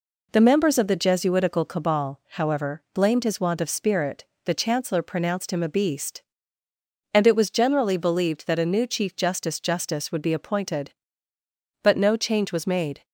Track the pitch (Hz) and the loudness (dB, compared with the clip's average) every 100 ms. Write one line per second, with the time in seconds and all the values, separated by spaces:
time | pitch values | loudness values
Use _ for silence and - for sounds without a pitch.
0 | _ _ _ 220 233 294 311 262 190 185 | _ _ _ 6 6 6 4 2 0 0
1 | 190 185 190 180 180 175 160 175 165 156 | 2 2 0 0 0 -2 -4 -4 -2 -2
2 | 139 139 _ - 156 147 143 151 _ - | -2 -8 _ -4 -2 -2 -4 -8 _ 0
3 | 202 240 226 - 175 170 170 - 214 190 | 2 2 -2 -2 -2 -2 -4 -2 -2 0
4 | 143 - - _ - 170 226 247 247 180 | -2 -6 -18 _ -6 -4 -2 -2 -2 -4
5 | - 185 170 180 - 175 165 196 202 139 | -2 -4 -2 -4 -4 -4 -2 -2 -2 -4
6 | - - _ _ _ _ _ _ _ _ | -10 -12 _ _ _ _ _ _ _ _
7 | _ 208 214 214 208 - 247 285 220 185 | _ 4 6 4 0 2 2 2 0 0
8 | 175 170 175 156 - 160 165 202 247 - | 0 0 -2 -4 -4 -2 0 0 -2 -4
9 | 196 - 180 185 165 - - 170 - 151 | -4 -2 -4 -2 -6 -6 -4 -4 -4 -6
10 | - 160 160 156 - 202 190 151 139 _ | -4 -4 -2 -4 -2 -6 -4 -6 -8 _
11 | _ _ _ _ _ _ _ _ 208 - | _ _ _ _ _ _ _ _ 2 4
12 | 196 220 - 214 196 170 185 180 156 139 | 2 0 0 0 0 -2 -2 -2 -2 -8
13 | _ | _